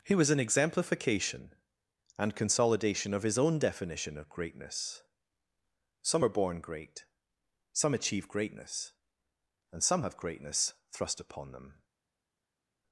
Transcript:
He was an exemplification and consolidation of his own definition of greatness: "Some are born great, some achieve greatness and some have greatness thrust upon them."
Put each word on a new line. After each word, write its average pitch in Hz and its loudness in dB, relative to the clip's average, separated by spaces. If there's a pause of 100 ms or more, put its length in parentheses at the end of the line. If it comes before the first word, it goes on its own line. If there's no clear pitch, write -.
He 202 4
was 151 6
an 147 6
exemplification 135 2 (640)
and 104 0
consolidation 107 2
of 101 0
his 110 0
own 156 2
definition 87 -2
of 73 -12
greatness: - -8 (960)
"Some 165 2
are 107 4
born 90 0
great, 78 -12 (680)
some 147 2
achieve 107 -2
greatness - -6 (800)
and 85 -2
some 175 2
have 98 -4
greatness 73 -4 (180)
thrust - -4
upon 69 -12
them." 65 -18 (1120)